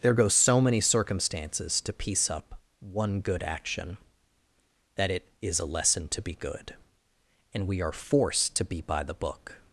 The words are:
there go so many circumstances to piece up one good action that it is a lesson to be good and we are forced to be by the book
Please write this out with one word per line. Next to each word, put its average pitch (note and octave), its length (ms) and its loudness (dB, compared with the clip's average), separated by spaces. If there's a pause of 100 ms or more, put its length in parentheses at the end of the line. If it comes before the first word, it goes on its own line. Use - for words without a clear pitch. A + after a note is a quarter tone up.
there B2 140 6
go A2+ 140 6
so B2+ 300 6
many B2 220 4
circumstances F2+ 1000 0
to - 120 -6
piece - 380 -2
up - 240 -8 (240)
one G2+ 420 -2
good F2+ 220 -2
action D#2+ 540 -8 (960)
that G2 160 0
it F#2 160 -4 (160)
is E2+ 160 0
a E2+ 60 -2
lesson D#2+ 420 0
to - 160 -6
be E2+ 100 -6
good - 400 -10 (800)
and F#2+ 140 -4
we F#2+ 160 -2
are D#2+ 80 -2
forced - 680 0
to F2+ 100 0
be E2 160 -6
by D2+ 220 -2
the E2+ 100 -8
book - 480 -8 (120)